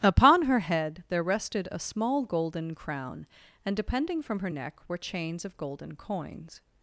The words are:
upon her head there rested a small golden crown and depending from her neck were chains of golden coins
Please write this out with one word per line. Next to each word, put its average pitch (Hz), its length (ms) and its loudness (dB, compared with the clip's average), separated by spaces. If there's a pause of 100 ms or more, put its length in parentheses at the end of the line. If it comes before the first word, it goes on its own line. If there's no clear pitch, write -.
upon 269 400 8
her 262 160 4
head 160 500 -2
there 175 120 0
rested 190 500 -2
a - 60 -6
small 247 460 -2
golden 165 500 -2
crown 147 540 -8 (360)
and 196 120 -2
depending 285 480 -2
from 202 160 -4
her 185 100 -4
neck 147 280 -6 (120)
were 180 100 -4
chains 165 460 -6
of - 140 -12
golden 147 400 -10
coins 165 640 -10 (220)